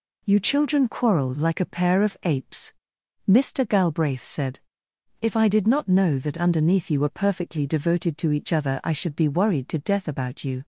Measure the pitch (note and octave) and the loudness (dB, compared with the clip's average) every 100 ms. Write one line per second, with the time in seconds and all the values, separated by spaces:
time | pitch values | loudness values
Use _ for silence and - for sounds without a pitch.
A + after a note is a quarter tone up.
0 | _ _ - G3+ - C#4+ D4 D4 C4 - | _ _ 0 2 2 0 2 2 0 0
1 | A#3+ E3+ C3 C#3+ D#3+ - F3+ - F3+ F#3 | 2 2 0 0 -2 -2 -4 0 2 2
2 | G#3 - F3+ C#3 - - - _ _ _ | 0 -2 -2 -2 -4 -8 -8 _ _ _
3 | _ _ - G#3 C#4 - B3 G3+ F3+ D#3 | _ _ 4 4 4 -2 0 2 0 0
4 | D3+ B2+ - - C3+ C3 _ _ _ _ | -2 -2 -6 -4 -4 -6 _ _ _ _
5 | _ _ A3 A3+ A3 G#3 G3 C#4 A3+ F#3 | _ _ -2 2 2 2 2 0 2 2
6 | F#3 C3+ C#3+ D3+ F3 E3 D#3 F#3+ - C#3+ | 2 0 -2 -2 0 2 2 0 0 -2
7 | D3 - G3+ F#3+ - D#3 C#3+ D#3 E3 F3 | -2 0 -2 -2 -6 -4 -2 -2 0 0
8 | F3 D3 D#3+ D3 - D#3+ C#3+ C3+ - D#3 | -2 -2 -2 -2 0 -2 0 -4 -4 -4
9 | E3 D3 D#3 C#3+ G#3+ D#3 B2+ D3+ - G3 | -4 0 0 2 0 0 -2 -6 -2 -2
10 | E3+ C#3 B2+ B2 C3+ B2+ | -2 -6 -6 -6 -6 -6